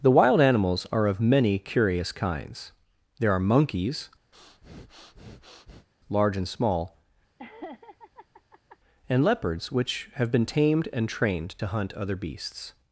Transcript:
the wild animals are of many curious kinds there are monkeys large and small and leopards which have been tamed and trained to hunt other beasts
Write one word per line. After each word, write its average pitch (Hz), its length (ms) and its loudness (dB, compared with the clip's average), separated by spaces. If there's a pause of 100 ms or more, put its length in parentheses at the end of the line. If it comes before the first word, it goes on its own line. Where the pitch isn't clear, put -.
the 135 80 6
wild 196 300 6
animals 104 500 4
are 110 140 2
of 98 140 0
many 113 400 4
curious 92 520 0
kinds - 600 -6 (480)
there 110 120 2
are 92 80 2
monkeys 107 680 0 (2000)
large 104 260 2
and 92 120 -4
small 87 500 -4 (2000)
and 127 160 2
leopards 92 440 -2
which - 480 -4
have 117 140 -2
been 117 140 2
tamed 151 480 0
and 113 160 -2
trained 87 500 -4
to 107 100 -6
hunt 98 260 -4
other 98 220 -6
beasts - 580 -12 (180)